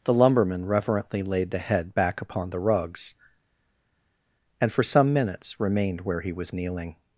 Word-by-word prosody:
The 125 - +3
lumberman 115 -8 +4
reverently 105 0 -1
laid 95 -1 -2
the 95 - -3
head 90 0 -2
back 95 0 0
upon 90 -1 -7
the 90 - -5
rugs, 90 -4 0 1.4
and - - +2
for - - +3
some 140 -1 +6
minutes 125 -10 -2
remained 100 -4 -1
where 90 -2 -4
he 90 - -5
was 90 +1 -2
kneeling. 90 -3 -7
95 Hz, 160 wpm, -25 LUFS, 90-105 Hz, 1.4 s, some